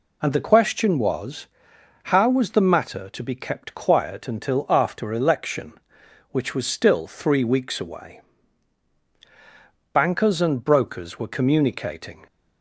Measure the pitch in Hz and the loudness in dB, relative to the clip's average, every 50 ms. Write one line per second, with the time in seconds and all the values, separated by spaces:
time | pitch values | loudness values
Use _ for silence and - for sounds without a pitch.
0 | _ _ _ _ - 147 131 139 - - 208 226 214 - - - - 208 175 135 | _ _ _ _ -2 0 0 0 4 6 6 6 6 2 -2 -2 0 0 2 2
1 | 110 98 82 76 95 123 156 - - _ _ _ _ _ _ _ _ _ _ _ | 0 0 -2 -2 -8 -10 -12 -14 -18 _ _ _ _ _ _ _ _ _ _ _
2 | _ - 185 185 214 247 254 269 226 - - 214 196 185 180 156 - - - 117 | _ 0 2 2 4 4 2 2 0 2 2 2 4 4 4 2 0 -4 -10 -10
3 | 95 98 - - 127 131 127 131 - - - - _ - _ - - - 170 123 | -10 -10 -10 -8 -6 -8 -8 -8 -8 -10 -10 -10 _ -18 _ -4 2 4 4 4
4 | 78 78 98 98 - - 113 107 - - 131 135 143 - 180 143 120 - - - | 4 -2 -10 -10 -8 -8 -8 -6 -4 -2 -2 -2 0 2 2 2 2 0 -4 -8
5 | 123 107 110 117 127 160 156 - - - - - - 78 - _ _ _ _ _ | -8 -6 -4 0 2 0 0 0 -4 -10 -10 -10 -12 -14 -20 _ _ _ _ _
6 | _ _ _ _ _ _ - 135 127 - - 135 120 - - - - 214 151 85 | _ _ _ _ _ _ -6 -4 -4 -2 -6 -6 -4 -6 -4 2 4 4 4 4
7 | 82 - - - - 156 147 139 123 113 127 135 127 - - - 95 82 80 82 | -2 -10 -14 -4 0 2 2 2 2 2 0 0 0 -6 -8 -8 -8 -10 -10 -14
8 | 90 87 - - _ _ _ _ _ _ _ _ _ _ _ _ _ _ _ _ | -14 -18 -20 -20 _ _ _ _ _ _ _ _ _ _ _ _ _ _ _ _
9 | _ _ _ _ _ _ _ _ - - - - - _ _ _ _ _ _ 139 | _ _ _ _ _ _ _ _ -20 -20 -20 -20 -20 _ _ _ _ _ _ 0
10 | 143 175 180 - 214 214 185 156 175 165 143 123 - 151 147 139 117 - - 92 | 2 2 0 2 2 0 2 2 0 0 0 -2 2 4 4 4 4 0 -6 -12
11 | 87 87 - - 113 101 - - 127 131 151 156 147 123 - - - 92 76 82 | -12 -12 -8 -10 -8 -8 -4 -2 2 2 4 4 2 0 -2 -4 -10 -10 -10 -10
12 | - - - - - _ _ _ _ _ _ _ | -14 -16 -16 -18 -20 _ _ _ _ _ _ _